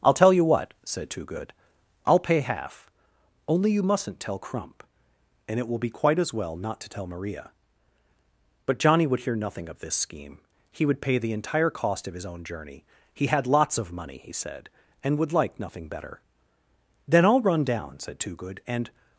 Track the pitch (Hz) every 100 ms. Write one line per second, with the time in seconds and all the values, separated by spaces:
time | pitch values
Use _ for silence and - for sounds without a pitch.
0 | 131 139 185 185 165 127 - - - -
1 | 78 - 78 80 - - _ _ _ _
2 | - 175 180 165 131 95 67 - - _
3 | _ _ _ _ - 170 208 208 190 202
4 | - 92 - 98 - 123 71 _ - _
5 | _ _ _ _ - 113 117 117 117 -
6 | 147 160 - 110 85 82 95 110 - -
7 | 92 87 101 80 - _ _ _ _ _
8 | _ _ _ _ _ _ - 127 156 165
9 | 156 127 - 113 104 - 82 - 80 -
10 | - 78 71 71 _ _ _ - 151 139
11 | 135 127 113 107 - 156 160 - 110 95
12 | 98 90 92 87 85 82 76 71 _ _
13 | _ - 131 147 123 143 151 - 92 87
14 | 78 65 - - - 71 - _ _ _
15 | 139 147 156 170 117 - 92 87 80 78
16 | - - _ _ _ _ _ _ _ _
17 | - 165 180 254 208 165 131 117 73 65
18 | - - - 85 92 95 - 120 117 _
19 | _